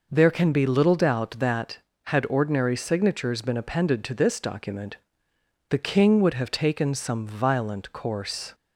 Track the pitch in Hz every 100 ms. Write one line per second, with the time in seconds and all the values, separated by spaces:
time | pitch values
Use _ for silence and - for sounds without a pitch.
0 | _ 139 160 160 170 143 131 127 160 175
1 | 160 117 110 113 127 117 113 - _ _
2 | - 147 135 135 151 143 123 123 - 170
3 | 202 - 123 117 113 120 - 165 175 120
4 | - 117 196 - - 98 - 98 101 -
5 | _ _ _ _ _ _ _ 139 - 202
6 | 202 214 185 127 123 - 156 156 143 131
7 | - 113 107 104 127 131 107 101 - -
8 | 123 104 95 - - - _